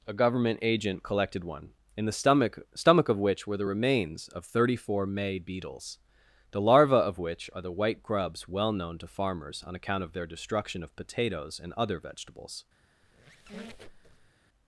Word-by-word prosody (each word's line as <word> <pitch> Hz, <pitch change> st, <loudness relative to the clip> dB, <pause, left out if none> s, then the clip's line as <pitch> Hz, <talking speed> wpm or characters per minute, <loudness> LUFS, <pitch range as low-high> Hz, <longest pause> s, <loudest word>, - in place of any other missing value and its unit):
A 110 Hz, -, -7 dB
Government 120 Hz, 0 st, +3 dB
agent 110 Hz, -4 st, 0 dB
collected 100 Hz, -2 st, -1 dB
one, 80 Hz, -4 st, -12 dB, 0.2 s
in 105 Hz, -, -3 dB
the 110 Hz, -, 0 dB
stomach 140 Hz, +5 st, +4 dB, 0.2 s
stomach 165 Hz, -2 st, +7 dB
of 115 Hz, -4 st, +2 dB
which 100 Hz, -1 st, 0 dB
were 105 Hz, -1 st, -4 dB
the 100 Hz, 0 st, -2 dB
remains 105 Hz, -, 0 dB
of -, -, -12 dB
thirty 120 Hz, +1 st, +2 dB
four 100 Hz, -3 st, -2 dB
May 100 Hz, -1 st, -3 dB
beetles, 95 Hz, +1 st, -10 dB, 0.5 s
the 100 Hz, -, -3 dB
larvae 130 Hz, +5 st, +8 dB
of 100 Hz, -2 st, +3 dB
which 85 Hz, -1 st, -6 dB
are 90 Hz, -, -10 dB
the 90 Hz, -1 st, -9 dB
white 105 Hz, +5 st, -1 dB
grubs 90 Hz, -7 st, -4 dB
well 100 Hz, +5 st, 0 dB
known 85 Hz, -4 st, -5 dB
to 85 Hz, -, -14 dB
farmers 90 Hz, -7 st, -6 dB
on 90 Hz, -, -12 dB
account 95 Hz, +1 st, -3 dB
of 85 Hz, -3 st, -10 dB
their 90 Hz, -2 st, -6 dB
destruction 90 Hz, +3 st, -5 dB
of 80 Hz, -, -15 dB
potatoes 115 Hz, -6 st, -5 dB
and -, -, -13 dB
other -, -, -2 dB
vegetables. -, -, -13 dB
100 Hz, 170 wpm, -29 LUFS, 90-110 Hz, 0.5 s, larvae